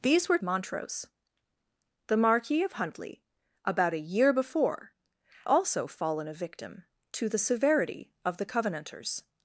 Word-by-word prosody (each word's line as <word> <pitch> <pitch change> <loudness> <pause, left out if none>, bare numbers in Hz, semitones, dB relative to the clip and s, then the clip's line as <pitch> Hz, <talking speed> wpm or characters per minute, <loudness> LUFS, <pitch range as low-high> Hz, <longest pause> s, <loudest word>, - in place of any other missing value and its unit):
These 330 +8 +4
were 350 -2 +4
Montrose. 190 +2 -3 1.0
The 220 - +3
marquis 230 +9 +4
of 390 - -4
Huntley, - - -7 0.4
about 175 -3 +2
a 155 -1 -5
year 255 +10 +5
before, 260 +4 0 0.5
also 390 +7 +3
fallen 155 -2 -4
a 155 - -8
victim 175 +3 -11 0.3
to 225 - -2
the 220 0 -1
severity 275 +7 +2
of 180 0 -1
the 200 - -3
Covenanters. 210 -11 -4
225 Hz, 135 wpm, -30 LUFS, 180-275 Hz, 1.0 s, year